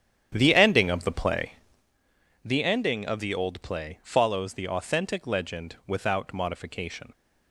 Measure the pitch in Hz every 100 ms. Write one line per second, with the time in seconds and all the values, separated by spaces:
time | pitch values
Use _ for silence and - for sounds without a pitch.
0 | _ _ _ 104 139 170 214 135 90 87
1 | 82 - - 82 - - _ _ _ _
2 | _ _ _ _ 110 135 143 233 202 113
3 | 101 107 104 92 92 90 - 87 78 80
4 | - 131 113 98 95 - 92 90 - 156
5 | 190 196 123 98 87 87 82 - - 95
6 | 107 98 - 95 87 85 90 - 85 -
7 | - - _ _ _